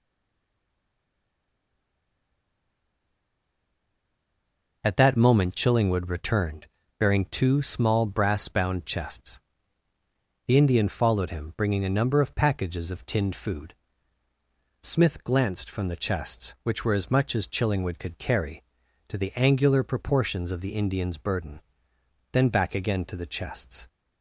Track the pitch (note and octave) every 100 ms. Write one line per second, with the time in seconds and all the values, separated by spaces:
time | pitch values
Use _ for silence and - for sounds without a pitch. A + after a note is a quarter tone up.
0 | _ _ _ _ _ _ _ _ _ _
1 | _ _ _ _ _ _ _ _ _ _
2 | _ _ _ _ _ _ _ _ _ _
3 | _ _ _ _ _ _ _ _ _ _
4 | _ _ _ _ _ _ _ _ A2 G2+
5 | C3 A#2+ B2 A2+ F#2 - B2+ A#2+ G2+ F2+
6 | F2 F2 - G#2+ E2+ D2+ - _ _ _
7 | G#2 G2+ F#2 - C3 C#3+ C#3 - A2+ A2+
8 | A2+ G2 G2+ G#2 - G#2 F#2 F#2 - -
9 | D2+ - - - _ _ _ _ _ _
10 | _ _ _ _ - C3 C#3+ B2 G2+ -
11 | A#2 G#2+ F2 D#2+ D#2 - G#2 G2 F#2+ G2+
12 | B2 C#3+ C#3 - D3 C#3+ F#2 F2 E2+ F#2
13 | - G#2+ G2 F2+ - E2+ F#2 - _ _
14 | _ _ _ _ _ _ _ _ - -
15 | E3 - - C3 A#2 F#2 - - F#2+ E2+
16 | - F2+ D#2+ - - - A#2+ A2 A#2 G2+
17 | F2+ C3 C#3 A2 - - A2+ G2+ F#2 E2+
18 | F2+ F2 - A#2 D2+ - _ _ _ _
19 | _ G2+ F#2+ - C3+ C3+ C#3 C3+ - A2
20 | - C#3 A#2 F#2 F2 F2 F#2+ G#2+ G2+ F#2
21 | F2+ F2 G2+ F#2 D#2+ D2 _ _ _ _
22 | _ _ _ B2+ B2+ G#2 F2+ G2+ F#2+ F#2+
23 | F2 F2+ E2 - E2+ - - - - _
24 | _ _